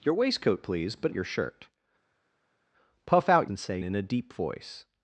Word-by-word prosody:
Your 150 +2 +3
waistcoat, 250 0 +2
please, 90 +2 -3
but 160 +5 -2
your 90 - -3
shirt. 85 - -5 1.4
Puff 175 +1 +5
out 165 - +6
and 100 -1 -6
say 95 -3 -5
in 90 +2 -5
a 100 - 0
deep 120 +5 -4
voice." - - -8
105 Hz, 165 wpm, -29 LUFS, -, 1.4 s, out